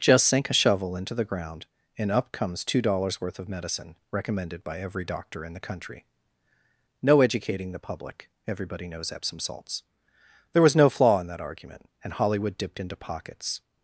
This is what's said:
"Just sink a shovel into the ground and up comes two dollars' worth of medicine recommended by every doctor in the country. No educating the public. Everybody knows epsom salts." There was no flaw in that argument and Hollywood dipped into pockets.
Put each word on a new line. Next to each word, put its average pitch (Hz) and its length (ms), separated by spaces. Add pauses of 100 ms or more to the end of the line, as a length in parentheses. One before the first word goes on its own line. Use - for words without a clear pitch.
"Just 127 240
sink - 260
a - 40
shovel 95 420
into 92 180
the 117 120
ground 82 400 (320)
and 104 120
up 113 220
comes 90 320
two 127 180
dollars' 95 380
worth 90 180
of 92 120
medicine 87 460 (160)
recommended 92 520
by 82 160
every 95 240
doctor 82 400
in 82 80
the 85 80
country. - 460 (960)
No 143 180
educating 98 540
the 87 100
public. - 460 (180)
Everybody 90 400
knows 82 240
epsom - 280
salts." - 440 (680)
There - 80
was 151 140
no 147 140
flaw 110 300
in 87 80
that 85 140
argument - 480 (120)
and 101 120
Hollywood 104 420
dipped - 240
into 90 160
pockets. - 640 (240)